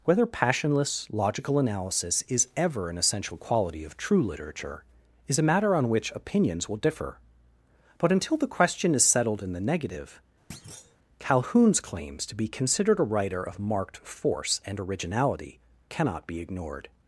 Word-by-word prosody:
Whether 170 +9 +4
passionless 145 - 0
logical 105 +7 -1
analysis 95 -8 0
is 125 -1 +2
ever 155 - -1
an 85 - -9
essential 95 +4 +1
quality 85 -9 -2
of 80 -1 -15
true - - +2
literature, - - -9 0.4
is 140 - +2
a 160 - +2
matter 195 +5 +4
on 130 -8 +1
which 110 -1 0
opinions 130 - -1
will 105 - -6
differ; 155 +7 -3 0.8
but 170 +1 +3
until 190 - +2
the 295 -3 -1
question 175 -4 +2
is 125 - +8
settled 110 -4 +4
in 95 -2 -6
the 90 - -8
negative, 115 - -4 1.0
Calhoun's 185 - +4
claims 75 +1 -8
to - - -11
be 110 -1 -3
considered 190 - +2
a 150 - +1
writer 100 -4 -2
of 90 +3 -11
marked 100 -2 -4
force - - -2
and 100 0 -8
originality 95 -1 -3 0.3
cannot - - -3
be 85 0 -8
ignored. 90 -2 -10
115 Hz, 155 wpm, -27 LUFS, 95-160 Hz, 1.0 s, is